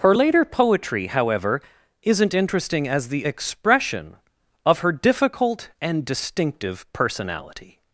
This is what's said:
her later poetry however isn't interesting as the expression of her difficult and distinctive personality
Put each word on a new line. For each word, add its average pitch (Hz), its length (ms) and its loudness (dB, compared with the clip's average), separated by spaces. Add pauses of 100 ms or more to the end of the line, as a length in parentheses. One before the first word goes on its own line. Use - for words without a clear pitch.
her 190 140 6
later 311 320 4
poetry 180 600 0
however 113 540 0 (420)
isn't 208 300 2
interesting 180 540 -2
as 127 220 -2
the 131 160 -4
expression 127 920 -2 (460)
of 165 180 4
her 175 120 2
difficult 247 760 0 (100)
and 160 240 -2
distinctive 131 880 -4
personality 92 880 -6 (160)